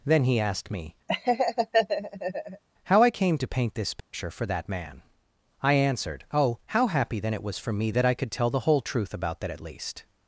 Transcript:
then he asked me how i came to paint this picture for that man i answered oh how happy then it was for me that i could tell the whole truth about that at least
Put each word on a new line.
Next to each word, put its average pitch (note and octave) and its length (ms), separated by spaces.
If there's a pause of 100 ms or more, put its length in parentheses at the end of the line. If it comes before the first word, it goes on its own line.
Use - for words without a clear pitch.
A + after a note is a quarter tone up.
then D3 200
he B2 160
asked G#2 320
me E2 240 (1900)
how G3+ 180
i A#3+ 80
came F3 300
to B2 80
paint A#2+ 260
this - 220
picture - 340
for - 160
that F#2 240
man D#2 320 (580)
i C#3 140
answered C3+ 580
oh C3+ 360
how A#3+ 180
happy C3+ 340
then A2 140
it G2 80
was G2+ 160
for - 160
me A2 160
that A#2+ 160
i B2+ 80
could B2 160
tell A#2+ 220
the C3+ 180
whole D3 120
truth G#2+ 300
about F2 280
that F2+ 100
at D2+ 120
least - 440 (220)